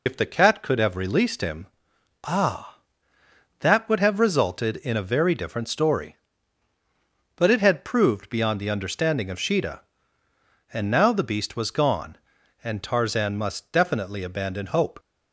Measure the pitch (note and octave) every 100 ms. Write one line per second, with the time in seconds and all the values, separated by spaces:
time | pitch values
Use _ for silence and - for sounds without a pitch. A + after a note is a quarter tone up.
0 | A#2+ - G#2 - G3 A3 - B2 G#2+ F#2
1 | F#2 C3+ A#3 - F2 D#2 - _ _ _
2 | _ _ - F3+ D#3+ F#2 - - _ _
3 | _ _ _ _ _ _ D3+ A3 A3 G#3
4 | G#3 G3+ A3+ D3+ F#2+ - A2+ A2+ C3 A2
5 | F#2+ B2 F3+ D#3+ E2+ A#2 A2+ - D#3 A2+
6 | D2+ _ _ _ _ _ _ _ _ _
7 | _ _ _ _ F3+ A#3 G3+ E3 - A#3+
8 | F3+ G2+ - A2+ A2+ G#2 G#2 G#2 F#2+ -
9 | D#3+ C#3+ F#2 F2+ - G3 E2 - _ _
10 | _ _ _ _ _ _ _ A#2 G2+ B2
11 | G#3+ G#3 B2+ G#2+ - - A2+ - D3 F#2
12 | D2+ E2+ _ _ _ _ A#2 G#2+ - A#2+
13 | A2+ A2+ G#2 G2+ G#2 - _ D#3+ F3 A#2+
14 | F#2+ G2+ F2+ G2 G2 F#2+ F#2+ E3 - -
15 | _ _ _